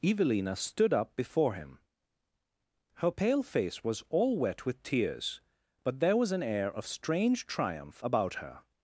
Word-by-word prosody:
Evelina 115 - +2
stood 220 - +2
up 110 +1 0
before 130 0 +1
him. 70 -8 -12 1.2
Her 175 +1 +1
pale 245 +11 +2
face - - -2
was 110 0 -3
all 230 +8 +3
wet - - -2
with 130 0 -3
tears, - - -1 0.4
but 130 +1 -2
there 180 +6 +5
was 235 -3 +3
an 185 -1 0
air 100 -2 -1
of 105 0 -8
strange 220 +10 +1
triumph 75 -4 -4
about - - +1
her. - - -11
130 Hz, 155 wpm, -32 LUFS, -, 1.2 s, there